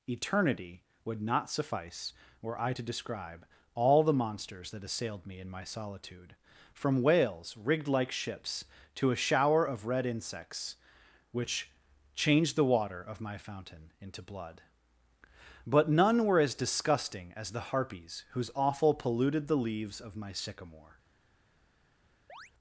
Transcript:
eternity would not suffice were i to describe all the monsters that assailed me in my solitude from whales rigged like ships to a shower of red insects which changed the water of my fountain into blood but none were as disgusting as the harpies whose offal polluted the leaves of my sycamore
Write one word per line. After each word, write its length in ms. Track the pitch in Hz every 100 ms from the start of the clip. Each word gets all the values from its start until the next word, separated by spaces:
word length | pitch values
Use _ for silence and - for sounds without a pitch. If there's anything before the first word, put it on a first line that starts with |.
| -
eternity 720 | 120 - 202 175 98 90 90 _ _
would 160 | 110 113
not 280 | 107 131 -
suffice 640 | - - 98 85 - - - - _
were 180 | 113 117
i 140 | 120
to 100 | 127
describe 640 | 117 117 - 110 85 85 - _ _
all 280 | - 123 147
the 120 | 156
monsters 580 | 139 113 104 - 95 87
that 140 | 107
assailed 420 | 95 - 117 101 92
me 140 | 92
in 100 | 92
my 140 | 92
solitude 720 | 92 113 107 95 - 90 87 - _ - -
from 300 | - 143 131
whales 540 | 127 175 123 85 85 113
rigged 320 | 107 160 143
like 240 | 135 131
ships 520 | - - 101 - - - - - -
to 140 | 135
a 60 | 120
shower 480 | - 143 143 156
of 220 | 147 120 107
red 200 | 127 127
insects 680 | 113 - 87 85 - - - _ _ - _ _
which 400 | 120 120 - - _ _ _ _
changed 420 | - 156 147 165 -
the 80 |
water 380 | 135 120 104 90
of 180 | 90 104
my 180 | 110 101
fountain 540 | - 98 92 80 80 _
into 220 | 95 98
blood 400 | 92 98 82 - _ _ _ _ _ _ - - - - -
but 240 | 143 160
none 360 | 156 202 233 214
were 140 | 180
as 140 | 143
disgusting 800 | - 123 - - 139 - 101 87 107
as 160 | 101
the 200 | 110 -
harpies 520 | 131 127 92 82 - -
whose 200 | 127 117
offal 400 | 139 139 139 156
polluted 540 | 147 127 117 135 151 147
the 100 | 151
leaves 420 | 113 107 107 -
of 160 | 120 110
my 160 | 101
sycamore 600 | 92 - 95 87 78 76 - _ _ _ _ _ _ _ _ _ _ _ _ _ - - _